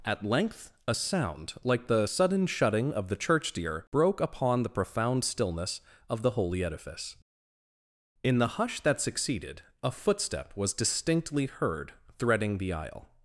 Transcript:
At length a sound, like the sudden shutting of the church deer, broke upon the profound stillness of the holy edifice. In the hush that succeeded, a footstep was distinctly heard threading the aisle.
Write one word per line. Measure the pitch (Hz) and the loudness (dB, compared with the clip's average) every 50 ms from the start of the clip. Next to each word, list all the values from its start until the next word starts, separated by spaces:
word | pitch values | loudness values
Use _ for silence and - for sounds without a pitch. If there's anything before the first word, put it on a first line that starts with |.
| - | -2
At | 113 104 - 101 | -2 -4 -2 0
length | 104 113 143 208 226 - - - - _ _ _ | 0 2 2 2 0 -4 -10 -18 -20 _ _ _
a | - 117 | -2 -2
sound, | - - - - 185 135 87 76 71 80 - - - | -2 0 0 0 0 0 0 -4 -8 -12 -12 -14 -4
like | - 123 123 120 123 | 0 2 2 2 2
the | - 117 110 107 | 2 4 4 4
sudden | - - - 185 180 190 196 190 | 2 4 4 4 4 4 2 2
shutting | 170 - - 143 110 104 110 123 139 - | 0 2 2 2 4 4 2 2 2 0
of | 107 98 92 | -2 -2 -2
the | 101 | -4
church | - - - 165 156 - - | -4 2 2 2 2 2 -2
deer, | - - 85 80 78 78 - _ | -4 -4 -4 -4 -6 -6 -8 _
broke | - 139 160 190 202 - | 2 4 4 4 2 0
upon | 160 - - - 135 123 123 123 | -4 -4 -2 -2 0 2 2 2
the | 117 113 | 0 0
profound | - 104 92 - - 113 110 120 127 127 123 | 0 -2 -2 0 0 0 0 2 2 0 0
stillness | - - - 117 92 82 85 90 - - - _ - - - _ - | -2 -2 0 -2 -2 0 -4 -4 -6 -8 -10 _ -20 -20 -20 _ -6
of | 120 110 | -6 0
the | 113 127 | 0 2
holy | 107 110 95 87 90 92 90 | 2 2 0 2 2 0 0
edifice. | 85 80 - - - - - - - - - - _ _ _ _ _ _ _ _ _ _ _ _ _ _ _ _ _ _ _ | -2 -4 -8 -12 -14 -12 -12 -12 -12 -14 -16 -20 _ _ _ _ _ _ _ _ _ _ _ _ _ _ _ _ _ _ _
In | - 131 127 120 | 0 2 4 4
the | 120 117 - - | 4 2 2 -2
hush | 220 240 - - | -2 -2 -4 0
that | - 151 139 - | 0 0 2 2
succeeded, | - 123 - - - - 131 85 - 69 69 - - - _ _ | -2 -4 -4 -4 -4 -2 -4 -4 -6 -10 -14 -16 -20 -20 _ _
a | - 127 | -6 -4
footstep | - - - 156 147 - - - 101 71 65 - - | -4 0 0 0 2 2 -2 -4 -4 -6 -8 -8 -4
was | 98 98 98 - | -2 -2 -2 0
distinctly | - 117 - - - - 165 165 165 160 - 147 143 135 | 0 -2 -2 -2 -2 0 2 2 2 0 0 -2 -2 -2
heard | 135 - - 151 107 82 76 71 - - _ _ - - | -2 -4 -2 -2 -2 -2 -4 -8 -12 -14 _ _ -20 -6
threading | - 123 117 113 104 110 104 104 | 0 2 2 4 4 2 0 0
the | 92 95 92 87 | -2 -2 -2 -2
aisle. | 78 76 60 - - - _ _ _ | -4 -4 -8 -12 -14 -18 _ _ _